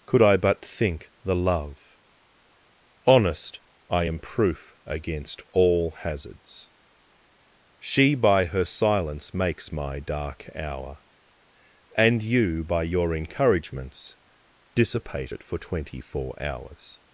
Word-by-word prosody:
Could 130 - +4
I 100 -2 +9
but 100 +1 +1
think 90 -9 -2
the 95 -1 0
love 85 -5 -2 1.1
"honest," 110 -12 +5 0.3
I 90 -1 +2
am 80 -1 -3
proof - - -2
against 80 -2 -6
all 85 -3 +4
hazards. 75 -3 -8 1.1
She 135 +2 +5
by 100 -6 +5
her 90 +1 0
silence 90 -9 0
makes 90 -3 -2
my 70 -2 -5
dark 75 0 -7
hour; 70 -3 -8 1.0
and 115 +1 +6
you 110 -8 +1
by 85 +1 0
your 85 -1 0
encouragements 65 -4 -1 0.6
dissipate - - 0
it - - -10
for - - -6
twenty 65 - -7
four 65 - -7
hours. 70 -2 -8
85 Hz, 110 wpm, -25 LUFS, 75-95 Hz, 1.1 s, I